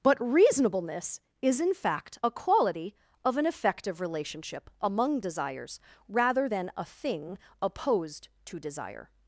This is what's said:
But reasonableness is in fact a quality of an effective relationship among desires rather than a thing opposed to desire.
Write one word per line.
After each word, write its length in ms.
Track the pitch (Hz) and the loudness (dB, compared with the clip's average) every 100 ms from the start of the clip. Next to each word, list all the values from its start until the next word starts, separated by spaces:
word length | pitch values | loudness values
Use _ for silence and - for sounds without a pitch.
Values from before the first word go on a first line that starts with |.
But 140 | 269 277 | 4 4
reasonableness 1000 | 240 294 453 - 233 190 170 160 - - _ _ | 4 6 6 6 2 2 -4 -6 -8 -14 _ _
is 200 | 262 254 | 0 2
in 120 | 349 | 0
fact 440 | 381 190 151 - - | 0 0 -2 -6 -4
a 80 | 240 | -4
quality 640 | - - 415 208 165 180 _ _ _ | -2 2 4 4 0 -10 _ _ _
of 140 | 262 254 | -2 0
an 80 | 311 | 0
effective 540 | - 208 175 202 165 | 2 0 0 -8 -6
relationship 680 | 180 160 147 156 - 143 - _ | -4 -4 -6 -10 -10 -12 -14 _
among 380 | 202 202 262 285 | -2 0 0 0
desires 600 | 190 165 139 131 123 - - - - | -2 -4 -4 -6 -12 -16 -20 -20 -4
rather 400 | 214 240 254 | 2 2 2
than 260 | 269 202 180 | 0 -2 -4
a 80 | - | -8
thing 540 | 175 - 294 170 156 190 - _ | -10 -6 -6 -4 -8 -14 -16 _
opposed 640 | 196 - - 214 160 151 - _ | -6 -2 0 0 0 -10 -20 _
to 140 | - 175 | -14 -10
desire. 500 | 147 147 98 110 - _ | -10 -8 -10 -12 -18 _